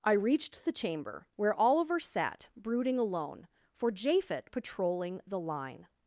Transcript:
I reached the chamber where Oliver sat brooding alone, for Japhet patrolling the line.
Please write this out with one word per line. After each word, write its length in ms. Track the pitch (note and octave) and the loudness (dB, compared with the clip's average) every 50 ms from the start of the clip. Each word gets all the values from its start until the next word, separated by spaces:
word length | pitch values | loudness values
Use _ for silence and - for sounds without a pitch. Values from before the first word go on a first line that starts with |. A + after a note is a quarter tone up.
| - | 4
I 100 | G#3+ G#3+ | 4 4
reached 520 | G3+ G3 A#3 C#4+ - - - - - - | 4 4 4 2 2 2 -4 -10 -4 -4
the 60 | - | -4
chamber 560 | - - - F#3 E3 D#3 C#3+ G#2+ - - - _ _ | -2 -2 -4 -2 -4 -4 -6 -8 -10 -12 -16 _ _
where 180 | - G#3 G#3+ - | 0 2 2 4
Oliver 460 | - G#3+ B3 C#4 E4 E4+ D4+ F4 E4+ | 4 4 6 6 4 4 2 0 -2
sat 500 | - - - F#3 D#3 A2 - _ - - _ | -2 -2 -2 0 0 0 -4 _ -16 -18 _
brooding 400 | - G3+ A3+ A#3 A#3+ B3 C4 B3+ | -10 -4 -2 0 0 2 0 2
alone, 500 | B3+ A#3 G#3 F3+ E3+ D3+ D3 - - - _ _ _ _ _ | 2 0 0 0 -2 -4 -6 -8 -14 -18 _ _ _ _ _
for 200 | _ - A#3+ A#3 | _ -2 -2 -2
Japhet 600 | G3+ F#3 G#3+ C#4 E4+ G4 F#4 - D#3+ B2+ - | -2 0 0 2 2 2 2 0 -6 -6 -6
patrolling 760 | - - B3+ - - - - F#3+ F3 F3+ F3+ F3+ F3+ F#3 F#3 _ | -8 -10 -8 -8 -8 -4 -2 0 0 0 -2 -4 -6 -6 -10 _
the 100 | F#3 G3 | -6 -6
line. 500 | F#3 E3 D#3+ D3+ C#3+ C3+ C3 A#2+ D3+ F3 _ _ _ _ | -6 -4 -4 -4 -4 -6 -8 -10 -14 -20 _ _ _ _